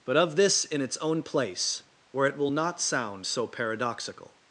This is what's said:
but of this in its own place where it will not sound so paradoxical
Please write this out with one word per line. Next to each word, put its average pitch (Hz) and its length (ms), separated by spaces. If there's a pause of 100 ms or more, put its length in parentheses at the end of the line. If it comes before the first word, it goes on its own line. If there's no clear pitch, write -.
but 131 120
of 160 180
this 196 300
in 143 160
its 127 160
own 156 260
place - 600 (280)
where 135 160
it 143 100
will 143 140
not 160 320
sound 104 460
so 117 220
paradoxical 113 880 (140)